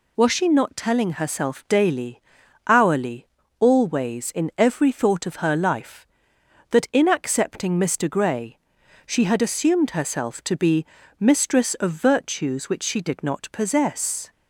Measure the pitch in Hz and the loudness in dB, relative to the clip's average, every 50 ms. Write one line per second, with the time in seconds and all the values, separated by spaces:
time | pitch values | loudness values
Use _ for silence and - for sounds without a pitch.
0 | _ _ _ - 233 240 - - 370 349 311 277 - - _ - - 226 233 247 | _ _ _ 0 2 2 2 0 2 2 4 2 2 0 _ -8 -4 -2 -2 0
1 | 226 185 147 - 160 147 - - 151 135 131 - _ _ 208 202 208 185 143 123 | -2 -2 -2 -4 -6 -6 -4 -4 -4 -4 -6 -8 _ _ 2 2 2 2 0 -2
2 | 123 120 120 _ _ _ _ _ _ _ _ _ _ - 220 247 233 185 156 135 | -6 -8 -12 _ _ _ _ _ _ _ _ _ _ 4 4 4 6 4 2 0
3 | 123 123 117 131 _ _ _ _ _ _ _ _ 226 247 262 262 240 175 151 139 | -2 -6 -10 -14 _ _ _ _ _ _ _ _ 4 4 6 4 2 0 -2 -4
4 | 127 120 117 120 120 - - 175 165 156 _ - 220 247 - - 294 277 247 - | -4 -4 -6 -8 -10 -8 -4 -4 -4 -4 _ 2 2 2 4 2 0 0 2 2
5 | - 208 196 175 - 180 - - - 160 151 160 180 185 147 110 - - - - | 0 0 0 0 -4 -10 -8 -4 -2 -2 0 0 0 -2 -2 -2 -6 -16 -20 -20
6 | _ _ _ _ _ _ _ _ _ _ _ _ _ _ - 240 - - - 269 | _ _ _ _ _ _ _ _ _ _ _ _ _ _ 0 0 0 2 2 2
7 | 302 359 359 - - - - - 208 - - - - 185 180 175 190 170 - - | 4 4 2 0 -2 -4 -2 -2 -2 -4 -4 -8 -4 -2 0 0 0 -2 -2 -4
8 | - 156 - 196 208 185 135 120 117 113 _ _ _ _ _ _ _ _ - - | -6 -4 -2 0 0 0 -2 -4 -8 -12 _ _ _ _ _ _ _ _ -20 -20
9 | _ - - 247 220 175 233 220 233 - - - - 311 359 359 311 - - 170 | _ -4 0 0 2 2 2 0 0 -2 -4 0 2 2 4 2 2 0 -2 -6
10 | 139 - - 147 123 117 - - _ - 185 - 185 165 160 160 160 _ - - | -6 -4 -6 -6 -6 -6 -8 -10 _ -4 -2 0 2 2 2 2 -2 _ -18 -20
11 | - _ _ _ 196 233 285 - - - - 254 233 - - - 202 185 160 156 | -20 _ _ _ 4 4 4 4 2 2 2 0 2 0 -4 -2 -2 -4 -2 0
12 | - 254 277 - - - - - 156 139 131 139 - - 196 - - - - 226 | 2 2 2 2 -2 -6 -8 -4 -4 -4 -4 -4 -4 -6 -6 -6 -4 -6 -6 -4
13 | 175 - 143 - - 143 139 - - - - - 220 202 - 294 285 220 - - | -4 -4 -6 -4 -4 -6 -6 -6 -10 -14 -6 -6 -4 0 0 0 0 0 -2 -4
14 | - - - - - - _ _ _ | -6 -6 -6 -8 -12 -16 _ _ _